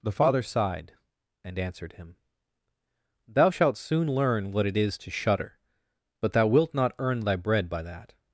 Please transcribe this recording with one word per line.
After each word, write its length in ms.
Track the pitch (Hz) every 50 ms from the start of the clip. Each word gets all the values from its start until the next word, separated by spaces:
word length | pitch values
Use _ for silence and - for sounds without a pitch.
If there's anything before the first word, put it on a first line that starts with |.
| -
The 80 | 107
father 300 | 101 - 147 135 131 131
sighed, 520 | 113 - - 120 104 95 90 82 80 - - _ _ _ _ _ _ _ _ _ _
and 160 | 92 90 92
answered 340 | 92 92 90 - 87 82 -
him 220 | - 87 82 90 _ _ _ _ _ _ _ _ _ _ _ _ _ _ _ _ _ _ _ _ _ _
"thou 240 | - 107 131 156 185
shalt 260 | 175 - 175 120 -
soon 340 | - - - 156 160 165 151
learn 420 | 131 135 139 131 117 107 95 98
what 140 | 98 104 104
it 120 | 101 95
is 200 | 104 107 104 -
to 140 | - - -
shudder, 480 | - - - 113 101 - - - _ _ _ _ _ _ _ _ _ _ _ _ _ _
but 100 | - 104
thou 160 | - 117 110
wilt 260 | 107 113 147 165 160 -
not 220 | 139 131 120 - -
earn 200 | 135 131 127 120
thy 160 | 107 104 98
bread 320 | 92 87 107 110 107 95
by 140 | 85 87 82
that." 320 | 82 87 82 82 78 - _ _ _ _